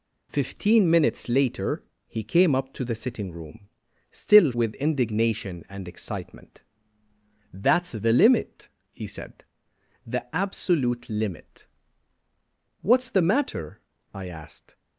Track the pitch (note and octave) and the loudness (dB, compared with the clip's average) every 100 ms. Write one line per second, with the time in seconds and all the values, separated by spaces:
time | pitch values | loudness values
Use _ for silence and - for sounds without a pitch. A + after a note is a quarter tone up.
0 | _ _ _ - C3+ - G3+ A3+ F3 E3 | _ _ _ -4 -4 -2 2 4 4 4
1 | C#3 - - B2+ C3+ - G2+ D3 _ _ | 2 -2 -2 0 0 -2 -4 -6 _ _
2 | _ A2 G#2+ E3 F#3 C3 C3 - B2 A2+ | _ -8 0 2 4 2 -2 -6 -4 -2
3 | B2 - F#2+ E2 D#2 D2+ - _ _ _ | -4 -4 -8 -8 -12 -14 -20 _ _ _
4 | _ - - G#3 D#3+ A#2 A2+ - D3 C3+ | _ -14 6 6 6 0 -2 0 -2 0
5 | A2+ G#2+ A#2 A2 G2 F2 - G2 F2+ - | 0 2 0 0 -6 -10 -10 -10 -10 -10
6 | - G2+ F2 - - - _ _ _ _ | -6 -6 -6 -14 -18 -20 _ _ _ _
7 | _ _ _ _ _ G2 A#2 E3 - G#2+ | _ _ _ _ _ -2 2 2 0 -2
8 | A2+ A#2+ A3 G#3 - _ - _ _ - | 2 6 6 4 -2 _ -20 _ _ -10
9 | G#2 - - - _ _ _ _ _ _ | -8 -6 -10 -14 _ _ _ _ _ _
10 | A#2 A#2+ - D#3+ F#3+ - - E3 B2 A#2+ | -6 -6 -4 -4 -4 -6 0 0 0 -2
11 | - G#2+ G#2+ E2+ _ - _ _ _ _ | -4 -2 -2 -4 _ -20 _ _ _ _
12 | _ _ _ _ _ _ _ _ D#3+ B3 | _ _ _ _ _ _ _ _ 0 2
13 | - F#3+ E3+ B3+ - F#2+ D#2 G#2 _ _ | 2 0 2 0 -2 -6 -8 -12 _ _
14 | _ G2 F#2 E2 D2 - - _ _ | _ -10 -8 -8 -12 -16 -18 _ _